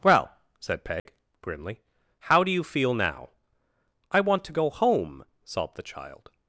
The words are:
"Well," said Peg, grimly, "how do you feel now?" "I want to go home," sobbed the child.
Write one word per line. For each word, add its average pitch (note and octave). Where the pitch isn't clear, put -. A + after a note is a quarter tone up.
"Well," D#3+
said -
Peg, -
grimly, E2+
"how E3+
do F#3
you F3
feel C3
now?" D2+
"I G3
want G3
to D3+
go D#3
home," F#2
sobbed -
the -
child. -